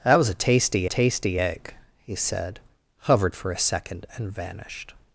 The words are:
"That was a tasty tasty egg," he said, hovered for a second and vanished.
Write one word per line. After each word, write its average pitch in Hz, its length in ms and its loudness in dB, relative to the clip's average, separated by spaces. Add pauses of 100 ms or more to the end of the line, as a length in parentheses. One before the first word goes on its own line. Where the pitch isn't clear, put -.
"That 131 140 8
was 143 120 4
a 92 60 -2
tasty 107 540 2
tasty 107 540 0
egg," 90 360 -4 (280)
he 104 140 -8
said, 92 420 -4 (440)
hovered 98 340 2
for 92 160 -6
a 87 60 -6
second - 460 -4 (120)
and 98 180 -6
vanished. - 600 -12 (200)